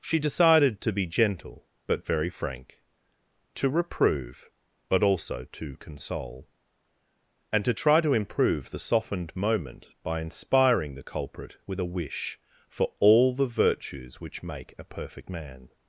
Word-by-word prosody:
She 165 - +1
decided 150 - +5
to 110 - 0
be 100 -1 0
gentle, 95 +1 -1 0.2
but - - -1
very 80 +2 -1
frank; 65 -7 -8 0.7
to 135 - +1
reprove, 75 - 0 0.4
but 95 +2 +3
also 95 -10 0
to 70 -4 -9
console; 70 -3 -8 1.0
and 110 -1 +2
to 120 - +3
try 150 +7 +5
to 155 -3 +1
improve 110 -6 0
the - - -6
softened 100 -7 -1
moment 95 - -2
by 80 0 -3
inspiring 90 - +2
the 65 - -12
culprit - - -8
with 95 -1 -5
a 90 - 0
wish 85 -4 -5 0.3
for - - -2
all 120 +5 +7
the 135 +1 +2
virtues 70 - -1
which - - -9
make - - -9
a - - -9
perfect - - -11
man. 70 -8 -9
95 Hz, 145 wpm, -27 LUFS, 75-125 Hz, 1.0 s, all